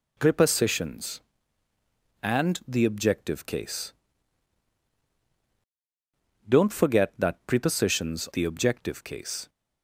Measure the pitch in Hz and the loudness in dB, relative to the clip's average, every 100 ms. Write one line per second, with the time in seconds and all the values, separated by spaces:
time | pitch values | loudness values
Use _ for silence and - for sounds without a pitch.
0 | _ _ 151 - 160 - 117 - 82 57 | _ _ 2 4 2 2 0 0 -6 -8
1 | - - _ _ _ _ _ _ _ _ | -14 -14 _ _ _ _ _ _ _ _
2 | _ _ 104 123 165 175 - 123 113 104 | _ _ -2 0 0 -4 -4 2 2 2
3 | 110 98 - 76 - 69 52 - - _ | 0 0 -4 -8 -6 -8 -6 -12 -12 _
4 | _ _ _ _ _ _ _ _ _ _ | _ _ _ _ _ _ _ _ _ _
5 | _ _ _ _ _ _ _ _ _ _ | _ _ _ _ _ _ _ _ _ _
6 | _ _ _ _ 104 131 - - 156 113 | _ _ _ _ 4 4 4 2 4 4
7 | 98 - 92 - - 127 165 - 98 - | 2 0 -2 -2 -2 0 0 0 0 0
8 | 80 82 - - 85 82 123 120 - 71 | -4 -6 -6 -4 -4 0 -2 0 -8 -10
9 | - 69 - - - _ _ _ | -12 -12 -10 -12 -12 _ _ _